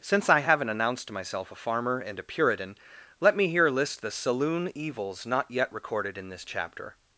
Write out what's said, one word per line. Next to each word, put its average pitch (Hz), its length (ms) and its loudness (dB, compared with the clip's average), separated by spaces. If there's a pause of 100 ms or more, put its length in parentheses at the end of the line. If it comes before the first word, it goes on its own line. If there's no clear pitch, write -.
Since 202 260 2
I 156 100 8
haven't 143 300 4
announced 113 420 -2
myself 95 400 -6
a 98 40 -14
farmer 120 440 -2
and 101 180 -8
a 92 60 -8
puritan, 104 520 0 (440)
let 190 160 6
me 190 140 2
here 165 200 6
list 135 340 0
the 107 100 -4
saloon 156 640 0
evils 117 540 -8
not 127 240 -2
yet 123 220 0
recorded 101 440 -4
in 95 120 -10
this 92 160 -12
chapter. - 500 -8 (220)